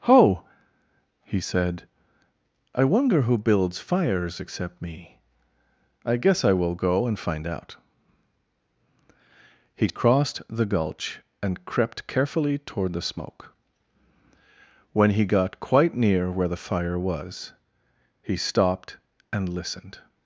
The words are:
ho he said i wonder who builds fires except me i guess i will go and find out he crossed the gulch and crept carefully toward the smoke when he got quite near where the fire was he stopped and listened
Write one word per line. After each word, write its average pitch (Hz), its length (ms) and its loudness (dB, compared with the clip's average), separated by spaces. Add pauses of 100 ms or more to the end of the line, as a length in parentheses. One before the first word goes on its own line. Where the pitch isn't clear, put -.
ho 180 380 6 (800)
he - 160 -4
said 90 480 -2 (840)
i 131 120 2
wonder 202 380 2
who 120 140 2
builds 101 420 2
fires 101 600 -2
except - 420 -10
me 85 380 -12 (840)
i 120 140 0
guess 180 260 2
i 104 100 6
will 87 200 2
go 92 320 0
and 113 140 -2
find 78 260 -4
out - 300 -8 (2000)
he 101 140 0
crossed 135 580 0
the 113 180 -2
gulch 85 560 -4 (220)
and 92 220 -4
crept - 420 -4
carefully 143 500 -2
toward 95 360 -6
the 87 80 -4
smoke - 520 -12 (1400)
when 104 180 6
he 104 140 2
got 95 340 0
quite 156 340 2
near 95 380 2
where 90 180 0
the 87 80 -4
fire 87 400 -4
was 90 560 -6 (680)
he 95 140 -4
stopped - 600 -2 (340)
and 98 160 -4
listened 90 520 -10 (260)